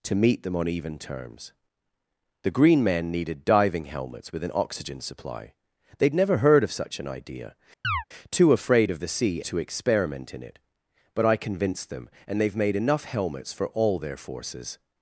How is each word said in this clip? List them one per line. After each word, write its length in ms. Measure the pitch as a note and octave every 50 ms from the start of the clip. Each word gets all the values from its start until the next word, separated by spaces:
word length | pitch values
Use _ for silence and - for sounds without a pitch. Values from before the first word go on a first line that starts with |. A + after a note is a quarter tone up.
| -
To 100 | - G2
meet 280 | G2 A2 A#2+ B2 - -
them 120 | F#2 F2+
on 120 | F2 E2
even 300 | E2+ F2 F2 D2 D#2 D#2 C#2
terms 540 | - - C#2+ B1+ B1+ A#1 A1+ A1 - - _ _ _ _ _ _ _ _ _ _ _ _ _ _ _ _ _ _ -
the 80 | G2
green 320 | E2+ B2 C#3+ E3 E3 C#3+ A#2+
men 280 | G2 F2 E2+ E2+ E2+
needed 340 | E2+ F2 E2+ D#2+ D#2+ C#2 C#2+
diving 400 | - G#2+ G#2 G#2 G2+ E2 E2+ D2+
helmets 460 | C#2 C#2+ C2+ C2 B1+ B1 A1+ - -
with 120 | - D#2+ E2
an 60 | F2 -
oxygen 440 | G2 D#2 - - - - C#2+ C#2 C2+
supply. 540 | - - C2+ - - C2+ A#1+ A1 G#1+ - _ _ _ _ _ _ _ _ - _
They'd 140 | C3+ C#3+ C#3
never 240 | F3 F#3+ G3 F#3
heard 260 | G#2+ A2+ D3 D3+ C#3+ A2
of 80 | F#2
such 280 | - - F2 - - -
an 80 | D2
idea, 480 | C#2 C2 B1+ C2 - C2+ B1+ A#1 G#1+ - _ _ _ - _ - C6+ C6+ B5+ A5+ _ - - - -
too 220 | - - F3+ D#3+
afraid 400 | B2+ G#2+ - - B2+ A#2 A2 F#2
of 80 | F2+ D2
the 100 | E2 E2
sea 340 | - - B2 G#2 E2+ D2+
to 160 | - - -
experiment 800 | F2 D#2 - - - - B2 A2+ G#2 F#2 D#2 C#2+ C2+ C2 - -
in 80 | B1+
it, 160 | B1 A#1 _ _ _ _ _ _ _ _ _ _ _ _ _
but 100 | G#2+ A2
I 120 | A2 A2
convinced 520 | G#2+ - A2+ G2+ E2 G2+ F#2+ F2+ - - _
them 220 | - B1+ A#1+ - _ - -
and 120 | - G2 G#2+
they've 160 | G#2+ G#2+ F2+
made 220 | A2 G#2 G#2 G2
enough 280 | G2+ A2 C3 D3 D3 -
helmets 500 | - - A2 F#2+ E2+ C#2+ C2+ - - -
for 140 | - - -
all 300 | _ A2 A2+ G#2+ F#2+ E2
their 200 | D2 D2 C#2 -
forces. 580 | - - C2 A#1+ A#1+ - - B1+ A#1+ - - _ _ _ _ _